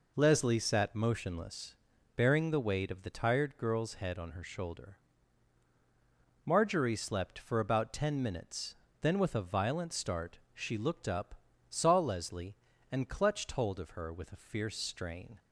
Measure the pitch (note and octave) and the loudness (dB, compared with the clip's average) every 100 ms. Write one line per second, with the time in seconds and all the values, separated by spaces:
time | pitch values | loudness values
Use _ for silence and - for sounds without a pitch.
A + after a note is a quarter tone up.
0 | _ - D3 D3 B2 A2+ - A2 G2+ G#2+ | _ 4 6 6 6 2 4 2 2 2
1 | A2+ A2+ F#2 E2+ F#2+ - - - _ _ | 2 0 -2 -6 -8 -10 -14 -18 _ _
2 | _ - A#2+ D3+ D#3+ D3+ A2 F#2+ F#2+ F#2+ | _ 2 4 4 2 0 2 0 0 -6
3 | - - A#2 B2+ D3 - A#2 A2+ A2+ - | -8 -2 2 2 0 -2 -2 0 -2 -6
4 | F#2 F2+ E2 F2+ F2 - F2 E2+ B1+ F#2+ | -6 -4 -8 -10 -12 -8 -6 -8 -14 -20
5 | _ _ _ _ _ _ _ _ _ _ | _ _ _ _ _ _ _ _ _ _
6 | _ _ _ _ C#3 F3+ G#3+ F3+ B2 G#2+ | _ _ _ _ 2 4 4 2 2 0
7 | - G2+ F2+ - - A#2 G#2+ A2+ A2 - | -2 -2 -2 -8 -2 0 2 2 0 -2
8 | D3+ C#3+ B2 E2+ - - - - _ _ | -2 0 -2 -4 -8 -10 -10 -14 _ _
9 | D3 G3 F#3+ A#2 F2+ G2 G#2 D#3+ E3+ - | 0 2 0 0 0 0 0 -2 -4 -6
10 | - F2 E2+ - _ - - A2 B2 E3+ | -2 -4 -4 -12 _ -12 -6 -2 -2 -2
11 | - F2+ - - _ _ _ - D#3+ F#3 | -4 -4 -4 -14 _ _ _ 2 4 4
12 | D3 F2+ E2+ F2 F#2 - _ _ _ C3 | 2 -4 -4 -8 -8 -12 _ _ _ -4
13 | B2+ - G3+ G3+ - - G#2+ F#2 F2 - | -4 2 2 2 -6 0 0 -2 -8 -8
14 | E2 F2 - - - A2 G#2+ - - - | -8 -8 -12 -14 -6 -4 -2 -4 -8 -6
15 | E2+ F2 - A2 _ | -8 -8 -12 -20 _